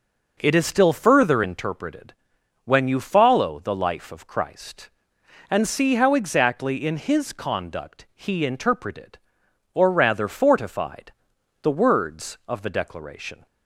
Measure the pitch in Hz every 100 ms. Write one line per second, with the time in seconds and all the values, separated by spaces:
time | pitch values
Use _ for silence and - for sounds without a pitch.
0 | _ _ _ _ 151 165 160 - 180 -
1 | 220 277 208 127 95 90 107 85 87 71
2 | - _ _ _ _ _ - 135 131 131
3 | - 196 233 247 92 76 104 98 90 85
4 | - 82 - - 73 - - - - _
5 | _ _ _ - - 202 220 - 269 233
6 | 262 285 190 151 123 - 135 135 151 156
7 | - 302 277 - - 104 87 82 71 -
8 | - _ - 180 143 131 240 247 107 -
9 | - - _ _ _ _ _ - 185 175
10 | 120 107 104 - 277 277 104 - 76 -
11 | - _ _ _ _ _ 156 143 254 156
12 | 80 78 - - - 117 101 92 87 85
13 | 73 71 - - _ _